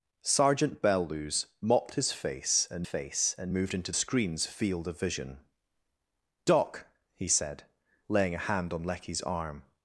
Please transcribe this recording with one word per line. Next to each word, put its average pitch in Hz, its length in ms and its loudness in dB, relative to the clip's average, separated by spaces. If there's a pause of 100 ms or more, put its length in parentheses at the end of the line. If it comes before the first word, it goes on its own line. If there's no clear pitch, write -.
(240)
Sergeant 143 580 4
Bellews 78 640 2 (140)
mopped 117 340 2
his 131 160 0
face - 580 -2
and 87 180 -4
face - 560 -4
and 90 180 -4
moved 95 200 0
into 90 200 -4
screen's 92 540 -2
field 90 400 -2
of 85 120 -6
vision. 67 420 -4 (1040)
"Doc," - 420 2 (280)
he 90 140 -6
said, 73 360 -2 (440)
laying 98 260 4
a 82 120 -6
hand 87 280 0
on 82 100 -4
Lecky's 87 380 -4
arm. 78 440 -6 (180)